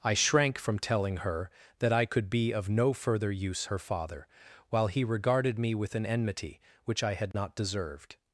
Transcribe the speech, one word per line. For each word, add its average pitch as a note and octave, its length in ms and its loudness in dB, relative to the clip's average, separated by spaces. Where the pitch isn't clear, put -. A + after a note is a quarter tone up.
I A2 100 4
shrank C#3 440 4
from G#2+ 220 -2
telling G2 380 0
her F2 340 -4
that A#2 140 2
I A#2 120 4
could A2 240 0
be A#2 220 2
of G#2 180 -4
no A#2+ 240 4
further G#2+ 380 0
use F#2+ 340 -4
her G2 160 -4
father, E2 480 -6
while A2 180 2
he B2+ 160 0
regarded A#2+ 560 0
me A2+ 160 0
with G#2 200 -4
an A2 100 -2
enmity G#2+ 560 -2
which A#2 180 -2
I G#2 120 0
had G2 180 -4
not G2+ 220 -4
deserved. F#2 600 -6